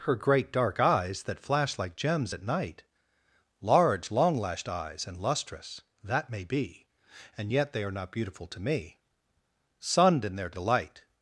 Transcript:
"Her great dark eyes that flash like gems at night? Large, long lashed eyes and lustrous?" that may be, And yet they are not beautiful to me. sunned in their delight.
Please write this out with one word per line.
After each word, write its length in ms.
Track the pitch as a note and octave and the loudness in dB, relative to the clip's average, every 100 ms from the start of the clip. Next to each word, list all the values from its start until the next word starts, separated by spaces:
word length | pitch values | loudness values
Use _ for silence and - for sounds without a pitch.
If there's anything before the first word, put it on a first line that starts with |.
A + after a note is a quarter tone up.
"Her 100 | - | 0
great 360 | A#2 - C#3 - | 0 4 4 4
dark 280 | B2+ A#2 - | 0 0 4
eyes 420 | C#3+ C#3 F2+ F#2+ | 4 4 0 -6
that 160 | - F#2 | -6 -8
flash 380 | - C#3+ C#3 - | -2 0 0 -4
like 180 | F#2 | -6
gems 380 | - C#3+ E3 G#2+ | -2 -2 0 -2
at 100 | F2+ | -6
night? 440 | G2 D#3+ A2 - _ _ _ _ _ _ _ _ | -4 -2 -4 -8 _ _ _ _ _ _ _ _
Large, 540 | G2 C#3+ E3 F#2+ - | 4 6 6 2 -2
long 240 | G#2+ E3+ C#3+ | 2 2 2
lashed 320 | G2 E2+ - | -2 -4 -6
eyes 360 | F2+ D#2 D#2 | -6 -8 -10
and 120 | - F2+ | -10 -4
lustrous?" 640 | G#2 D3 - - - - _ _ | -2 -2 -4 -12 -14 -18 _ _
that 280 | G2 C3+ D#3 | -4 -4 -2
may 160 | G#2+ | -10
be, 420 | F2+ C#3+ G2+ - _ _ _ - - - | -4 -4 -4 -10 _ _ _ -20 -18 -8
And 140 | G#2 | -2
yet 220 | C3 C#3+ | 0 0
they 100 | A2 | -2
are 80 | G2+ | -4
not 220 | F#2+ F2+ | -6 -6
beautiful 340 | A#2 G#2 - E2+ | -6 -6 -8 -14
to 140 | - | -8
me. 400 | G#2 D3+ D#2 _ _ _ _ _ _ _ _ _ | -4 -4 -6 _ _ _ _ _ _ _ _ _
sunned 440 | - - F#3 D#3+ | -2 6 6 6
in 120 | G2+ F#2+ | 0 -6
their 140 | F2+ | -8
delight. 540 | F#2 F#2 A#2+ - - _ _ | -4 0 0 0 -16 _ _